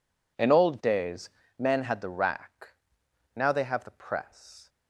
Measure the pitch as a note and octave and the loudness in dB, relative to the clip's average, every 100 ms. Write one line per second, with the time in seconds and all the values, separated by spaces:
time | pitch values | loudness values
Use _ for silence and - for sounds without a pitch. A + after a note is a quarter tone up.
0 | _ _ _ - A#2 D3+ F3+ C3 A#2 G2+ | _ _ _ -2 4 6 6 2 0 0
1 | F2 F2 - _ _ - C3 C3+ B2 A2 | -2 -8 -16 _ _ -4 0 0 -2 -6
2 | G2 F2+ F#2+ - - _ - _ _ _ | -6 -2 -2 -2 -12 _ -20 _ _ _
3 | _ _ _ A2+ C3+ C#3+ B2+ B2 - _ | _ _ _ -2 0 0 -2 -4 -6 _
4 | - F#2+ - - - - - _ | -8 -8 -8 -20 -20 -20 -20 _